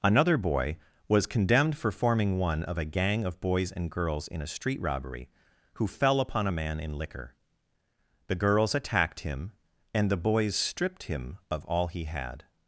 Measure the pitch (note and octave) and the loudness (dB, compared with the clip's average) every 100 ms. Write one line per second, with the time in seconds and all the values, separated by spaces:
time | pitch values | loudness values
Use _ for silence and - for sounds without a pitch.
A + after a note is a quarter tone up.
0 | G2 A2 E3 D#3 F2+ C#2 C2 E2 _ _ | 6 4 6 2 2 0 0 -4 _ _
1 | _ G#2 - A2+ F#2+ A#2+ D#3 D3 A2+ - | _ 2 4 0 4 4 4 0 -4 0
2 | A#2+ A2+ G2+ F#2 F2 D#2 E2+ E2 D#2 F#2 | 2 2 2 2 0 0 -2 -4 -2 0
3 | F#2+ G#2+ F#2+ E2 F#2+ F#2 F2+ F2+ E2+ F2+ | 0 0 -2 -2 0 2 0 -2 -4 -2
4 | E2+ D2+ - E2 D2 - C3 C3+ E2 C2+ | 0 -2 -4 -6 -6 -6 -6 -2 -2 -2
5 | C2 B1 B1+ _ _ _ _ - G#2 - | -4 -10 -12 _ _ _ _ -4 -4 2
6 | C3+ C#3 B2+ A2+ G2+ E2+ D#2 D#2 D#2+ D2 | 2 2 0 0 0 0 -2 -4 -6 -6
7 | D2+ - A#1+ _ _ _ _ _ _ _ | -8 -10 -14 _ _ _ _ _ _ _
8 | _ _ - F2+ G2+ G#2 G#2+ - - G#2 | _ _ -4 0 4 4 4 0 0 0
9 | D#2+ - D#2+ C2+ F2+ _ _ _ _ G#2+ | 0 -2 -6 -6 -8 _ _ _ _ 0
10 | G#2 F#2+ A2 A2 G#2+ G2 - - F#3 F#3 | 2 2 2 2 0 -2 -4 -2 -4 -4
11 | - D2 B1+ F2 _ D#2 - E2+ F2 F2 | -8 -6 -6 -12 _ -8 -2 -2 -2 -4
12 | D#2+ D#2 B1 D#2 - _ | -6 -6 -8 -10 -18 _